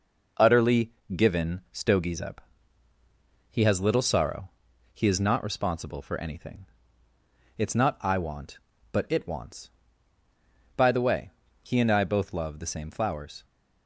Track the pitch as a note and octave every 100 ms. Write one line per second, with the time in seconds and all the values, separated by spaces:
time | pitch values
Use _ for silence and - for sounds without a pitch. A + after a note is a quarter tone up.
0 | _ _ _ - A2+ A#2+ A#2 A#2+ A2+ _
1 | _ F2 G#2+ E2+ E2 F2+ _ - - G2
2 | E2+ E2 - - _ _ _ _ _ _
3 | _ _ _ _ _ - A2 F#2 G2+ A2
4 | - F#2 D#2 - F#2 _ _ _ _ -
5 | G#2+ F2+ G2+ A#2+ - - F#2+ F2 D#2 D2
6 | - - D#2+ D#2 - - G2 _ _ _
7 | _ _ _ _ _ - G#2+ A2+ C#3 -
8 | G2 F#2+ D#2+ D2 C#2 - _ _ _ G#2
9 | - D#3+ - D2+ A1+ - - _ _ _
10 | _ _ _ _ _ _ _ - B2+ B2
11 | B2 F2 - _ _ _ - B2 A2+ G#2
12 | F#2 G#2 F#2 F2 D#2+ D2+ E2 D#2 D#2 -
13 | G#2+ D#2 D2 - _ _ _ _